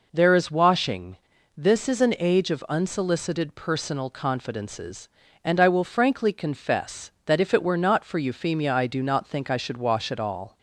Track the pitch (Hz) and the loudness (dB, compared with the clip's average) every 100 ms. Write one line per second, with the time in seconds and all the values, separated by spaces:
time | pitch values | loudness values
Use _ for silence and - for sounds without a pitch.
0 | _ 151 175 180 - 151 175 180 - 95 | _ 2 4 4 2 2 4 4 -2 -6
1 | 90 95 _ _ _ - 165 226 - 233 | -10 -18 _ _ _ -2 2 2 0 2
2 | 247 202 175 185 180 151 - 151 185 - | 2 2 2 2 2 -4 -2 -2 -2 -2
3 | 185 170 - 165 151 - - 156 - 143 | -2 -2 -2 -4 -4 -6 -4 -4 -4 -6
4 | 131 - 139 131 - 110 104 - 87 98 | -6 -4 -4 -4 -6 -8 -8 -10 -12 -12
5 | - _ _ _ 165 175 185 180 180 - | -18 _ _ _ -2 4 6 4 0 0
6 | 254 262 220 185 160 143 - 113 - - | 0 2 -2 0 -6 -4 -2 -2 -2 -14
7 | - _ - 156 190 - 175 175 180 214 | -18 _ 0 0 4 2 2 0 2 2
8 | - 175 131 120 170 160 147 127 127 131 | 0 -4 -2 -2 -2 0 0 2 0 -2
9 | 135 135 - 147 135 123 - 123 123 113 | 0 -2 -2 -6 -4 -4 -4 -4 0 0
10 | - 117 107 92 101 _ | -2 -4 -4 -6 -12 _